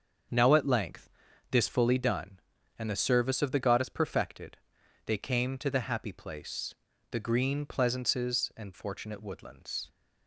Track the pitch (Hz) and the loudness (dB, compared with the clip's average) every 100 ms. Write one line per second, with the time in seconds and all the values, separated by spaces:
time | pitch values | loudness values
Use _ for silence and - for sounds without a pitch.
0 | _ _ _ 120 123 151 139 120 87 - | _ _ _ 4 6 6 4 2 0 -10
1 | - _ _ _ _ 123 - - 120 127 | -20 _ _ _ _ 0 2 2 2 2
2 | 123 90 80 95 _ _ _ - 110 101 | 2 -2 -6 -16 _ _ _ -8 -4 -2
3 | - 123 123 131 135 135 120 120 131 - | 2 2 2 0 0 2 4 4 2 -2
4 | 156 123 95 - 85 - _ _ _ _ | 0 0 -2 -6 -14 -14 _ _ _ _
5 | - 107 - 123 127 135 135 131 117 117 | -4 -4 0 -2 -2 -2 -2 -2 -2 -4
6 | 107 - 95 76 - - - - _ _ | -4 -8 -10 -10 -8 -10 -10 -14 _ _
7 | _ 120 110 117 131 143 147 - 123 127 | _ -6 0 2 2 -2 -4 0 0 2
8 | 123 127 123 123 - - 101 - 101 92 | -2 0 -2 -2 -6 -8 -10 -6 -6 -6
9 | 107 104 104 90 62 69 - - - _ | -6 -8 -8 -8 -12 -16 -8 -8 -8 _
10 | _ _ | _ _